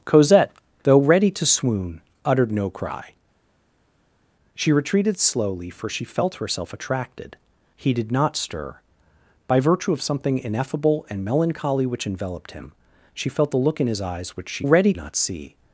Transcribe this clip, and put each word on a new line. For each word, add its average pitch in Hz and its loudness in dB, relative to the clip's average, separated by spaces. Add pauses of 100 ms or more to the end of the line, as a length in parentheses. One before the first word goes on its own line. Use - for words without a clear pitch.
Cosette, 151 6 (300)
though 135 6
ready 170 6
to 180 -4
swoon, 95 -2 (240)
uttered 127 2
no 101 -2
cry. - -10 (1400)
She - 0
retreated 196 2
slowly, 92 -2
for - -8
she - -8
felt 175 -2
herself 95 -8
attracted. - -8 (400)
He 135 0
did 113 -2
not 139 0
stir. - -8 (680)
By 131 4
virtue 175 2
of 143 -4
something 139 -2
ineffable 143 -2
and 98 -6
melancholy 139 -2
which 120 -6
enveloped 90 -8
him, 69 -16 (380)
she - -8
felt 147 0
the 135 -2
look 147 0
in 131 0
his 107 -2
eyes 90 -8
which - -12
she - -8
ready 175 4
not 76 -12
see. 76 -6 (180)